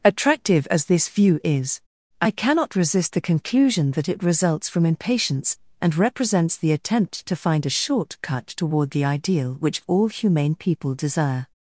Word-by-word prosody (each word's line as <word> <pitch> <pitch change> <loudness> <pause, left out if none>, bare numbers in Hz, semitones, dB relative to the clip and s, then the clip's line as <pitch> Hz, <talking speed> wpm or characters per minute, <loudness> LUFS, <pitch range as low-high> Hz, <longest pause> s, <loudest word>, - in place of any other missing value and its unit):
Attractive 205 - +3
as 165 -4 +2
this 175 -3 +3
view 195 -6 +4
is, 135 -3 -1 0.4
I 220 - +2
cannot 290 +5 0
resist 180 -1 +1
the 180 - -1
conclusion 180 - +2
that 150 +3 -3
it 180 +1 -4
results 170 -2 +1
from 175 - 0
impatience 165 - 0 0.2
and 170 -3 +1
represents 200 -4 +1
the 160 - 0
attempt 195 +6 -1
to 180 - -2
find 155 -2 -1
a - - -1
short 235 - -1
cut 130 -7 -5
toward 155 -5 -2
the 145 0 0
ideal 140 -2 -1
which 150 -2 -2
all 195 +5 +2
humane 170 -9 0
people 155 -7 -3
desire. 140 -2 -2
165 Hz, 165 wpm, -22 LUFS, 150-200 Hz, 0.4 s, view